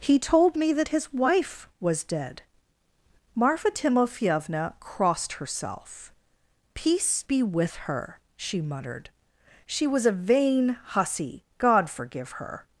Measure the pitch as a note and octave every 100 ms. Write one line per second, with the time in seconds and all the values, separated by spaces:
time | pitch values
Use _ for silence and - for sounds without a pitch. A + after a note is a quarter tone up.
0 | - C#4 - D#4+ F4 D#4 D#4 D4+ D#4 D#4
1 | - B3+ B3+ F#4 - - - _ F3 D#3+
2 | - D#3+ C3 - _ _ _ _ _ _
3 | _ _ _ - B3 D#4+ G#4+ G#4+ C4 B3
4 | B3 - G3+ D#3 - D#3 D#3+ - - -
5 | F#3 E3 - - C#3 - A2+ F#2 - -
6 | - _ _ _ _ _ _ - D#4+ F4
7 | - - - C4+ A3+ E3 E3 - - C#3
8 | - - _ - - F#3+ D3+ C#3 C3 B2
9 | - _ _ _ _ - - - D4 C4+
10 | A3+ F#3+ F#3 C4 C#4 C4 B3+ A#3+ - G3+
11 | F3+ - C#3 - _ _ B3 G#3+ E3 -
12 | B2 C3 B2+ - - - _ _